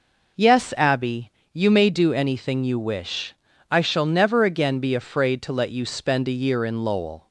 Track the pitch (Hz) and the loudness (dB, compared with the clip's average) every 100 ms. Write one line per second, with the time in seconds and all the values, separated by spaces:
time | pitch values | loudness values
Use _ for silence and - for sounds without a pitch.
0 | _ _ _ - 220 247 - - 147 135 | _ _ _ 2 4 4 2 0 2 2
1 | 123 117 117 _ _ 156 202 214 208 175 | -2 -6 -10 _ _ 0 4 4 4 2
2 | 165 127 139 127 - 131 127 120 110 98 | 2 2 -2 -2 -4 -2 -2 -2 -2 -6
3 | 87 - - _ _ _ _ 165 165 170 | -6 -10 -10 _ _ _ _ 0 0 -2
4 | 151 170 208 233 208 165 143 135 131 123 | 0 2 2 2 0 0 0 0 -2 -2
5 | - 147 131 131 - 127 117 123 120 - | -4 -2 0 -2 -4 -4 -4 -4 -8 -6
6 | - 131 131 127 135 123 113 113 113 98 | -2 -2 -2 -2 -2 -2 -2 -2 -2 -4
7 | 82 80 _ | -6 -12 _